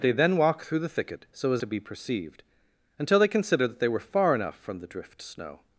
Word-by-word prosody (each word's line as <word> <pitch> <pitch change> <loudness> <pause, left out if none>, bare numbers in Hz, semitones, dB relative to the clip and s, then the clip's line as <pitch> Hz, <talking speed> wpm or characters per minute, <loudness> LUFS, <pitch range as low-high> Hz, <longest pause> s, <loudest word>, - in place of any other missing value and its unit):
They 130 - +4
then 165 +8 +4
walked 160 0 +3
through 160 0 -2
the 170 +1 -5
thicket 160 - -7
so 135 -1 -2
as 125 - -1
to 125 - -5
be 105 0 -5
perceived, - - -8 0.5
until 150 +7 +4
they 210 0 +6
considered 190 - +1
that 120 +1 -17
they 120 - +2
were 115 -2 -1
far 190 -7 +2
enough 105 -4 -5
from 95 -4 -11
the 90 - -14
drift - - -14
snow. - - -13
145 Hz, 240 wpm, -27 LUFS, 120-170 Hz, 0.5 s, they